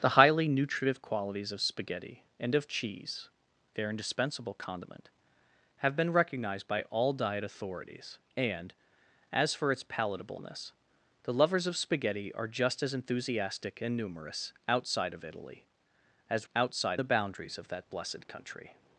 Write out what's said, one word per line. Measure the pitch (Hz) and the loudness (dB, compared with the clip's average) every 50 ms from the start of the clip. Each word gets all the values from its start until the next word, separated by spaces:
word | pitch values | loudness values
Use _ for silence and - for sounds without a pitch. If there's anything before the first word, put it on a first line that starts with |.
The | - 131 | 2 8
highly | - 135 135 151 156 160 160 | 10 10 10 10 10 4 4
nutritive | 156 139 135 143 139 - - 135 135 131 - | 4 4 4 2 2 0 0 2 0 0 0
qualities | - - 110 104 101 101 98 101 101 101 | -4 -4 -2 -2 -2 -2 -4 -4 -6 -6
of | 101 98 | -4 -2
spaghetti | - - - - 95 - 87 90 90 - 127 - _ _ _ - | -4 -2 -2 -4 -6 -4 -6 -8 -8 -12 -16 -16 _ _ _ -4
and | 139 123 131 | 0 2 2
of | 147 143 | 2 2
cheese, | - - - - 107 95 92 - - - - - - _ _ _ _ _ _ _ _ _ | 0 -4 -4 -4 -4 -6 -6 -8 -10 -10 -10 -12 -14 _ _ _ _ _ _ _ _ _
their | - 107 107 | -2 -2 -2
indispensable | 107 104 - - - - 123 147 - - 120 113 98 | -2 -4 -4 -4 0 0 0 0 -2 -6 -8 -8 -8
condiment, | - - - 92 90 - - - - _ - _ _ _ _ _ _ _ _ _ _ _ _ _ _ - | -8 -8 -8 -6 -8 -8 -12 -14 -18 _ -20 _ _ _ _ _ _ _ _ _ _ _ _ _ _ 0
have | 139 139 | 0 2
been | 156 165 170 | 2 0 4
recognized | 165 175 165 - - 127 117 101 98 101 - | 4 4 4 4 0 -4 -2 -2 -4 -4 -4
by | - 104 104 - - | -2 -2 -2 -2 0
all | 110 110 123 139 139 | 0 2 2 2 2
diet | 131 123 101 104 104 104 | 2 0 0 0 -2 -4
authorities | 98 - - 107 95 92 82 - - - - - - - - _ _ _ | -6 -6 -6 -6 -6 -6 -8 -8 -12 -14 -16 -16 -16 -18 -18 _ _ _
and, | 127 131 113 92 85 87 92 - _ _ _ _ _ _ _ _ _ _ _ | 0 0 0 0 -4 -6 -10 -14 _ _ _ _ _ _ _ _ _ _ _
as | - 131 147 160 - | 0 2 2 2 0
for | - 156 139 | 0 0 0
its | 131 - - | 0 0 -4
palatableness, | _ - - 113 104 98 90 92 - 98 90 - - - - - - _ _ _ _ _ _ _ _ _ _ - | _ -2 -2 0 0 -2 -4 -6 -10 -10 -10 -10 -12 -12 -12 -14 -14 _ _ _ _ _ _ _ _ _ _ -4
the | - 120 | -2 6
lovers | 123 147 165 190 185 175 | 6 6 6 6 0 0
of | 180 170 | 0 -2
spaghetti | - - _ 170 143 120 107 101 104 101 95 - | -4 -2 _ 0 0 2 0 0 -2 -6 -6 -4
are | - 113 | -4 -6
just | 113 113 120 123 127 - - | -4 0 2 2 2 2 0
as | 147 127 135 | -2 -2 -2
enthusiastic | 131 123 - 123 123 123 - 120 107 98 95 - - - 101 - - | -4 -2 0 -2 -2 0 -2 -2 -2 -2 -2 -4 -6 -8 -8 -6 -4
and | 120 117 120 | -4 -2 -2
numerous | 117 113 98 85 85 78 73 - - - - _ _ _ | -2 -2 -4 -6 -10 -10 -10 -8 -8 -10 -10 _ _ _
outside | - 120 127 - - - 110 92 90 85 | 2 2 2 2 -2 -2 -2 -2 -2 -4
of | 85 82 | -8 -12
Italy | 80 85 90 - 65 - - _ _ _ _ _ _ _ _ _ _ _ _ _ _ | -12 -10 -12 -12 -14 -14 -18 _ _ _ _ _ _ _ _ _ _ _ _ _ _
as | 110 110 - - _ | -2 -2 -2 -2 _
outside | 117 127 123 - - - 101 90 | 0 0 2 0 -2 0 0 0
the | - 131 | 0 2
boundaries | 131 127 110 101 98 92 - 85 90 - | 2 2 2 2 0 -4 -8 -10 -10 -10
of | - 85 - | -12 -8 -8
that | 87 92 - | -8 -10 -8
blessed | _ - 87 85 - - - - | _ -6 -6 -6 -6 -8 -10 -12
country. | - - 85 87 - - - - - - _ _ _ _ | -14 -14 -14 -12 -14 -14 -14 -14 -18 -20 _ _ _ _